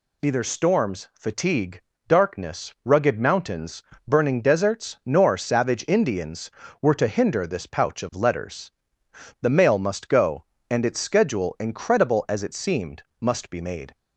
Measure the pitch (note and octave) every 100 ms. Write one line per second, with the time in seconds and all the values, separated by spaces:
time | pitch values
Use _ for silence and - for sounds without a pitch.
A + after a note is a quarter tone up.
0 | _ _ D3 C3 A2+ - E3 F#3 G#2+ F#2
1 | - _ B2 - F3+ D3 F#2 F2+ _ _
2 | _ E3 G3 - E2+ - - _ A#2 D3
3 | C#3+ G#2+ B2+ F#3 F3 E2+ E2 - _ -
4 | - D3+ D3 B2+ B2+ D#3+ G3+ A3+ - -
5 | B2 D#3 F3 F#2+ - A#2+ B2 B2 - G#3
6 | F3+ F#2 D#2 E2 - _ - - C#3+ D3
7 | A#2+ - B3 A2+ E2+ F2+ - - G2+ -
8 | F#2 F2+ A#2 E2+ - - - _ _ _
9 | _ - - _ B2 D3 E3+ G#2 G2 F#2+
10 | - C3 F2+ C#2+ _ _ _ A#2+ A#2 -
11 | - G3+ F3+ G#2+ F2+ - A2+ G#2+ - A#3
12 | C#3 A2 - G#2 G2 - - D3+ E2 C#2+
13 | _ _ A2+ A#2+ - F2 F2 E2+ C2+ _
14 | _